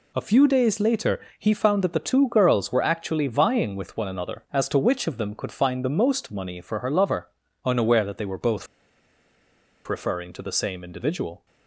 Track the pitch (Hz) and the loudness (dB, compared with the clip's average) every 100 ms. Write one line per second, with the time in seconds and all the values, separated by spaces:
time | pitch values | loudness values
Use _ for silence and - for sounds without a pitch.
0 | _ 127 - 233 285 269 240 - 214 233 | _ -8 2 4 4 4 2 2 0 2
1 | 226 190 - _ 214 214 214 202 180 156 | 0 -2 -6 _ 0 2 2 2 0 -2
2 | - 262 262 220 180 107 - 123 147 165 | 2 2 4 6 6 4 2 0 0 -2
3 | - 156 139 117 180 254 120 98 92 - | -2 -2 0 2 2 2 -2 -4 -6 -6
4 | 101 92 90 101 _ 139 135 139 180 269 | -4 -4 -6 -8 _ -2 0 2 2 0
5 | - 117 104 104 117 - 135 127 127 156 | -4 -4 -6 -4 -10 -2 -2 0 -2 2
6 | 262 254 - 104 92 90 - 107 123 156 | 0 0 -6 -8 -6 -8 -6 -6 -2 0
7 | 190 95 - _ _ _ 131 123 113 117 | 0 -2 -6 _ _ _ -2 0 4 2
8 | 101 98 101 95 117 104 - _ _ _ | 2 -4 -6 -2 -2 -2 -8 _ _ _
9 | _ _ _ _ _ _ _ _ - 95 | _ _ _ _ _ _ _ _ -8 -4
10 | 113 90 87 - 95 - 104 92 90 87 | -4 -4 -6 -10 -8 -4 -4 -6 -10 -6
11 | 120 180 87 85 _ _ | -4 -4 -8 -8 _ _